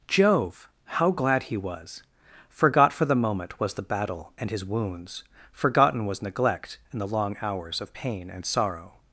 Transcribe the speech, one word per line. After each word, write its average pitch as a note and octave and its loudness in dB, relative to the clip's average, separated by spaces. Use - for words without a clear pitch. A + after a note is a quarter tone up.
Jove! F#3+ 2
how F3 2
glad C3 2
he - -4
was! F2+ -8
Forgot C#3+ 6
for - 0
the C#3 2
moment G#2+ 0
was G#2 -2
the G#2+ -4
battle G2+ -6
and A2 -6
his F#2+ -6
wounds, F#2+ -6
forgotten C3+ 2
was G2 -4
neglect G#2 -2
and A#2+ -6
the G2 -4
long G#2 -2
hours F#2 -6
of - -12
pain F#2 -8
and F#2 -12
sorrow F#2 -4